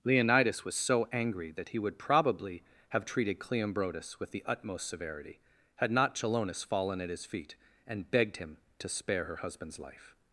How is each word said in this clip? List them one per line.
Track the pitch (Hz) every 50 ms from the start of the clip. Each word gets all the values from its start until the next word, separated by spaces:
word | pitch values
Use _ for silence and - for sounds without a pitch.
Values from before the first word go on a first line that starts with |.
| _
Leonidas | 120 131 127 117 113 120 131 131 110 98 - -
was | 92 -
so | - - - 131 117 110 -
angry | - 120 117 117 101 90 82 80
that | 78 - 87 -
he | - 113
would | 104 101 - -
probably | - - 143 156 160 135 104 80 98 98 90 82 - _ _ - _ _
have | - 110 101
treated | - - 131 113 101 95 -
Cleombrotus | - - 127 117 107 104 95 101 95 90 82 82 - - - _
with | 104 -
the | - 104 -
utmost | - 120 - - 107 92 87 -
severity, | - 92 82 87 80 76 76 71 71 - _ _ _ _ _ _ _ _
had | - 123 113
not | 117 127 135 131 -
Chilonis | - - 110 113 117 107 90 82 - -
fallen | _ 110 98 95 98 98 92
at | 90 87
his | 87 - -
feet | - - 95 73 - - _ _ _ _ _ _
and | - 113 101 87 -
begged | - 123 117 104 -
him | - 87 78 78 _ _ _ _ _
to | - 90
spare | - - - - 101 90 82
her | 82 82
husband's | - - 90 - - - 80 76 -
life. | 71 65 - - - - _ _ _ _